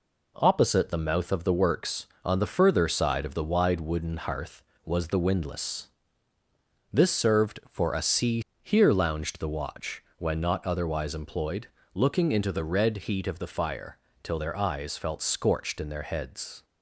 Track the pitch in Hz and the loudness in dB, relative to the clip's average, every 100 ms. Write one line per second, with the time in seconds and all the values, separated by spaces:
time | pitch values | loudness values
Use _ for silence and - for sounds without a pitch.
0 | _ _ _ - 170 - 120 98 87 85 | _ _ _ 2 2 4 4 4 2 0
1 | 78 85 87 92 90 90 90 80 - - | 0 0 0 0 0 2 2 2 -4 -8
2 | - _ - 95 104 - 190 120 82 - | -12 _ -2 0 0 4 4 6 2 2
3 | 73 67 71 - 78 87 90 87 78 85 | 0 0 -2 -4 0 2 2 2 0 -2
4 | 82 82 - 65 - - _ _ - 87 | -2 -4 -6 -6 -8 -14 _ _ -2 -2
5 | 85 95 87 95 73 - - - - _ | 0 0 2 0 -2 -6 -8 -10 -14 _
6 | _ _ _ _ _ _ _ _ _ 104 | _ _ _ _ _ _ _ _ _ 4
7 | - - 113 107 107 - - - 85 - | 4 4 4 4 2 -2 -14 -2 0 0
8 | - - 120 117 - _ - 214 190 95 | -2 0 0 0 -4 _ 0 4 6 6
9 | 85 78 76 - 80 78 73 - - - | 2 0 -6 -6 -4 -4 -6 -8 -12 -12
10 | _ _ 82 80 85 95 95 87 85 78 | _ _ -2 0 0 0 0 -2 0 -2
11 | 76 78 76 87 76 82 - _ _ 92 | -2 -6 -6 -4 -2 -4 -8 _ _ 0
12 | 135 - 170 107 98 82 80 92 113 107 | 0 2 2 2 0 -2 0 2 2 0
13 | - 98 95 80 - - 82 65 - - | -4 -4 -4 -6 -6 -4 -4 -4 -10 -18
14 | _ _ - 82 78 98 101 71 76 - | _ _ -6 -4 -4 -2 -2 -2 -6 -6
15 | 82 78 - - 110 87 - - 76 73 | -6 -4 -4 0 2 0 -2 -8 -6 -6
16 | 73 80 65 - - - _ _ | -4 -6 -6 -10 -14 -14 _ _